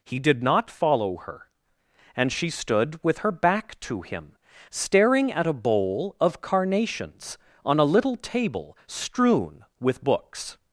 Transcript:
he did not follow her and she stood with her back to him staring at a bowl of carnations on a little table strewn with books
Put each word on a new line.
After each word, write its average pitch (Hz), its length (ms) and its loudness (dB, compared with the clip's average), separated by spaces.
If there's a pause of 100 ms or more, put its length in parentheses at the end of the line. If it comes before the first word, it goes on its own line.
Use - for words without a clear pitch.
he 131 140 -6
did 135 220 2
not 156 300 2
follow 110 460 0
her - 320 -16 (640)
and 127 160 0
she - 180 -4
stood 139 540 -2
with 160 160 0
her - 120 -2
back 175 500 -2
to 101 200 -8
him 80 360 -10 (320)
staring 254 640 2
at 165 160 -2
a 160 60 0
bowl 110 680 0
of 165 200 0
carnations 190 960 -4 (280)
on 147 140 2
a 151 60 6
little 233 300 2
table 117 640 -6 (100)
strewn 147 760 0 (140)
with 127 240 0
books - 560 -2 (140)